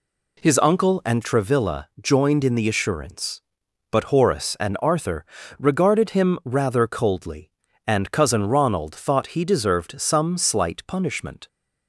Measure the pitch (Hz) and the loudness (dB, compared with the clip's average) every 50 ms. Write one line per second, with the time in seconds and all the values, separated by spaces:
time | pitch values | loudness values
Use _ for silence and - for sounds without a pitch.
0 | _ _ _ _ _ _ _ _ - 165 131 - - 151 175 185 185 190 190 185 | _ _ _ _ _ _ _ _ 2 2 4 4 4 2 2 2 2 0 0 0
1 | _ 117 117 120 - - - 117 98 98 143 139 110 90 76 71 - _ _ - | _ -2 -2 -2 -2 0 0 0 2 2 0 0 0 -2 -4 -6 -10 _ _ -12
2 | - - 143 131 139 143 147 147 135 131 120 117 110 110 107 - - - 90 76 | 0 2 2 4 4 4 2 2 2 2 0 2 0 0 -2 -2 -2 -2 -4 -4
3 | 69 - - - - - - - _ _ _ _ _ _ _ _ _ _ - 110 | -8 -12 -12 -10 -10 -10 -10 -14 _ _ _ _ _ _ _ _ _ _ -2 -2
4 | - - 143 135 123 98 73 73 - - - - 104 101 101 - - 151 175 165 | 0 2 4 4 4 4 2 -2 -6 -8 -6 -4 -4 -4 -4 -2 0 0 -2 -2
5 | - 98 85 76 - _ - - - - - - 131 143 139 143 175 196 214 214 | -2 -6 -6 -6 -10 _ -20 -20 -20 -20 -14 0 0 0 2 4 4 4 4 2
6 | 226 214 - 196 190 185 180 - _ 127 117 139 139 131 117 123 117 113 - - | 2 0 2 2 2 2 0 -2 _ -4 -2 -2 -2 0 2 0 0 0 0 -2
7 | 123 104 95 87 - 85 76 78 82 _ _ _ _ _ _ _ _ - 107 98 | 0 0 0 -2 -4 -10 -12 -12 -16 _ _ _ _ _ _ _ _ -2 0 0
8 | 98 - - - 151 117 117 110 101 101 127 147 143 123 98 87 76 78 - - | 0 -2 0 2 2 2 2 0 0 0 2 2 2 2 0 -2 -4 -8 -14 -8
9 | - - 143 135 - - - 165 175 160 208 143 104 104 90 87 85 - - - | -4 0 0 0 -2 -2 -6 -6 0 0 0 0 2 2 0 0 -2 -6 -12 -8
10 | - - 160 151 156 170 180 175 - - - 104 90 87 87 - _ - - 185 | -4 0 0 0 0 0 -2 -2 -2 -2 0 0 -2 -2 -4 -10 _ -8 -6 -4
11 | 185 147 - - - 73 69 - - _ _ _ _ _ _ _ _ | -4 -4 -4 -6 -10 -12 -14 -14 -20 _ _ _ _ _ _ _ _